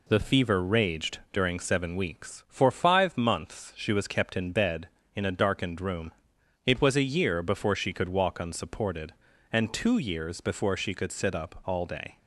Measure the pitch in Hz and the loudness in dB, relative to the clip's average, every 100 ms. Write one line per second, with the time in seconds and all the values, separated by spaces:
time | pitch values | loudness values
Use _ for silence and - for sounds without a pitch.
0 | _ 107 - 135 117 95 92 113 98 80 | _ 2 4 2 4 2 4 2 2 -2
1 | - - - 101 90 87 - 92 85 90 | -6 -8 -6 0 0 0 0 0 0 -4
2 | 90 - - - _ - 131 - 175 185 | -4 -8 -16 -18 _ 4 4 6 4 6
3 | 190 - 117 90 80 - - - - 101 | 4 2 2 2 -2 -14 -18 -8 0 0
4 | - - - 98 90 90 95 82 87 _ | 0 -2 -2 -4 -2 0 0 -2 -10 _
5 | _ - 98 92 101 98 90 85 95 85 | _ -4 -4 2 2 2 -4 -4 -4 -4
6 | 82 _ _ _ _ _ - 123 139 135 | -8 _ _ _ _ _ 0 4 4 2
7 | 135 151 147 85 85 101 107 98 98 90 | 0 0 0 0 -2 0 0 0 -4 -4
8 | 90 95 90 - 87 82 85 - 104 80 | -2 2 0 -2 -8 -8 -10 -4 -4 -4
9 | 78 _ _ _ _ 117 110 - 226 247 | -10 _ _ _ _ 0 0 0 0 0
10 | 120 80 80 90 107 - 104 92 - 92 | -2 -4 -4 -4 -4 -2 -2 0 -4 -4
11 | 92 - 101 90 80 - - 90 87 73 | -6 -2 -2 -2 -8 -10 -4 -4 -4 -8
12 | - _ | -12 _